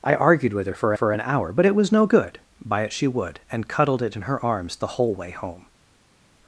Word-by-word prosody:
I 145 - +3
argued 150 -11 +4
with 100 -1 -4
her 95 - -4
for 105 - 0
for 105 0 +1
an 105 0 -1
hour, 135 +4 -2
but 175 - +3
it 195 0 +5
was 210 0 +2
no 215 0 +6
good, 225 +3 +2 0.3
buy 105 -1 -1
it 105 - -6
she 145 - -1
would, 125 -2 -4
and 115 -4 -6
cuddled 140 -4 +1
it 115 -1 -4
in 105 - -9
her 135 +1 -4
arms 105 -8 -3
the - - -5
whole 120 -4 -1
way 90 -2 -12
home! 90 -1 -12
120 Hz, 250 wpm, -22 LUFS, 105-145 Hz, 0.3 s, no